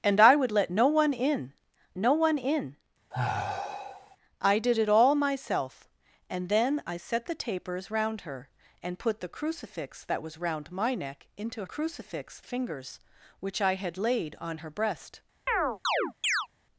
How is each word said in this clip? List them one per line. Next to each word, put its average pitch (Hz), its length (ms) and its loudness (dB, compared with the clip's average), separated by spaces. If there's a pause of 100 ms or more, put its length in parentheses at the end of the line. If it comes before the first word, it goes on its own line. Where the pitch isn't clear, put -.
And 202 160 4
I 233 160 12
would 269 160 0
let 208 200 2
no 214 160 6
one 302 260 4
in 226 400 0 (440)
no 226 160 4
one 320 240 4
in: 240 380 -2 (1600)
I 196 180 2
did 220 200 2
it 208 120 2
all 240 240 6
myself; 269 760 -2 (400)
and 180 220 -4
then 247 380 2
I 175 100 -6
set 233 280 -4
the 330 100 -4
tapers 185 560 -6
round 220 300 -2
her, 139 280 -10 (320)
and 180 160 -6
put 214 220 -2
the 180 80 -6
crucifix - 760 -8
that 147 180 -2
was 156 140 -10
round 160 340 -4
my 220 240 -2
neck 143 400 -8
into 214 300 -6
crucifix 208 760 -6
fingers, 190 600 -6 (400)
which 190 200 -6
I 190 140 2
had 180 240 -6
laid 202 420 -2
on 160 200 -6
her 156 120 -10
breast - 520 -6 (1600)